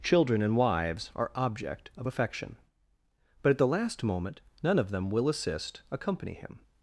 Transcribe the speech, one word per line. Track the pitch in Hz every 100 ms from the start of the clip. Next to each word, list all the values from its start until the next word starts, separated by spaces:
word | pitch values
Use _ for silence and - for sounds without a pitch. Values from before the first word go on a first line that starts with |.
Children | - 175 135 110
and | 104 113
wives | 123 85 82 82 -
are | - 117
object | - 127 104 73 71 -
of | -
affection, | 123 - 117 - - 117 _ _ _ _ _ _ _ _
but | 143
at | 135
the | 127
last | 170 233 -
moment | 110 90 90 - _ _
none | 156 196
of | 98
them | 98 95
will | 107 139
assist | 151 - 78 - - _
accompany | 135 - 185 -
him. | - - - _ _